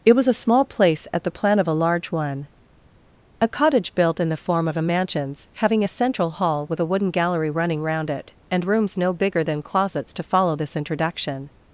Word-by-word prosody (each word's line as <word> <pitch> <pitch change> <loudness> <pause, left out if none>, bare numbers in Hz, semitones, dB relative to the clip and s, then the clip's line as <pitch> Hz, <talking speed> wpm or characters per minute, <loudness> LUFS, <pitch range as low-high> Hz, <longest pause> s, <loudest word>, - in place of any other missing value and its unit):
It 230 - +9
was 265 +1 +3
a 255 - +6
small 245 +3 +4
place 175 -11 +2
at 170 - -1
the 180 - -2
plan 205 +3 +2
of 190 - +2
a 160 - +1
large 165 +2 0
one 145 -3 -4 0.9
a - - +6
cottage 265 - +2
built 165 -2 +2
in 170 -2 +1
the 160 - -2
form 165 0 -1
of 160 - -3
a 160 - 0
mansions, 165 -5 -2
having 220 -1 +2
a 200 - +1
central 245 -9 0
hall 155 -4 -1
with 165 +1 -4
a 170 - +1
wooden 190 +3 0
gallery 170 -3 0
running 165 0 -1
round 160 0 -2
it, 140 -2 -7
and 180 -1 0
rooms 205 -1 +1
no 180 +1 +1
bigger 180 -2 0
than 150 -1 -3
closets 190 -3 -2
to - - -6
follow 180 -1 +2
this 150 -1 -6
introduction. 150 -2 -3
170 Hz, 215 wpm, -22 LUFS, 155-195 Hz, 0.9 s, It